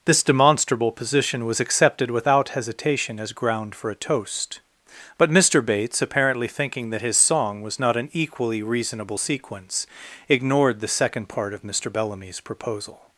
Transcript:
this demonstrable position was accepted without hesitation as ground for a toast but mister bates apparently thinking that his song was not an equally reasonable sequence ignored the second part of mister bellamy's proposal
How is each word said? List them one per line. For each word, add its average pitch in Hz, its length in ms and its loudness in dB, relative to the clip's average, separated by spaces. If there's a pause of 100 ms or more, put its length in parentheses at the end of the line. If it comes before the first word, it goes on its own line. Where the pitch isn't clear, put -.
this 156 180 4
demonstrable 135 680 4
position 131 540 -2
was 113 140 -2
accepted 131 500 2
without 139 400 2
hesitation 123 680 -4
as 107 140 -8
ground 110 420 -2
for 110 160 -6
a 98 40 -8
toast - 640 -4 (600)
but 165 100 6
mister 170 320 6
bates 110 400 0
apparently 131 460 0
thinking 127 420 -6
that 110 140 -4
his 117 140 0
song 107 440 2
was 107 180 -10
not 120 160 2
an 120 160 -4
equally 117 520 -4
reasonable 110 560 -4
sequence 104 680 -6 (440)
ignored 131 500 4
the 107 80 -6
second 117 400 -2
part 104 260 -6
of 104 120 -14
mister 101 240 -6
bellamy's 98 500 -6
proposal - 600 -10 (160)